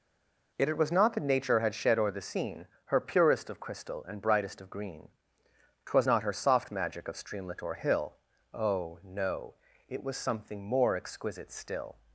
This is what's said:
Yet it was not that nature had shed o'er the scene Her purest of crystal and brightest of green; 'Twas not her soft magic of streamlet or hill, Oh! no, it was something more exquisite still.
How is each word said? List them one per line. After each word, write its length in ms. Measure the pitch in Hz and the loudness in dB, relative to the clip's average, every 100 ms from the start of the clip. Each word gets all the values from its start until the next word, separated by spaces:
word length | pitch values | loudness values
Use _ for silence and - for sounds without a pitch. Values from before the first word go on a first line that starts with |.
| _ _ _ _ _ - | _ _ _ _ _ -2
Yet 120 | 139 | 0
it 80 | 156 | 2
was 140 | 147 | 2
not 220 | 175 220 | 4 4
that 100 | 226 | 2
nature 360 | 143 131 - 117 | 2 0 4 2
had 140 | 110 | 2
shed 240 | - 127 113 | 2 2 4
o'er 140 | 104 | 2
the 100 | 95 | 0
scene 460 | - 196 120 82 87 _ - | -6 -4 -4 -6 -14 _ 0
Her 140 | 135 | 0
purest 500 | - 185 160 123 - | 2 4 6 4 -2
of 100 | 98 | -10
crystal 460 | - 104 - 76 82 | -10 -10 -8 -8 -8
and 140 | 104 | -4
brightest 400 | 107 107 98 - | 2 2 2 -10
of 80 | 95 | -10
green; 380 | 98 104 78 85 _ _ _ _ _ _ _ - | -8 -8 -10 -18 _ _ _ _ _ _ _ 2
'Twas 220 | 139 | 4
not 180 | 123 113 | 6 4
her 100 | 107 | 2
soft 400 | 101 139 127 - | 0 4 4 2
magic 340 | 98 87 85 82 | -4 -4 -4 -8
of 80 | |
streamlet 480 | - - 101 92 87 | -10 -8 -8 -6 -6
or 120 | 85 | -6
hill, 420 | 82 147 95 76 _ _ _ _ | -4 0 0 0 _ _ _ _
Oh! 460 | 120 107 98 82 85 | -2 0 0 -2 -10
no, 520 | 95 95 95 80 62 _ _ _ _ | -10 -4 -2 -2 -8 _ _ _ _
it 160 | 127 | -6
was 140 | 135 127 | -6 -4
something 480 | - 110 - 104 | -4 -4 -6 -10
more 320 | 98 131 120 90 | -2 2 2 0
exquisite 560 | - - 110 92 - | -6 -8 -8 -8 -12
still. 460 | - - 90 53 - _ | -14 -6 -6 -6 -14 _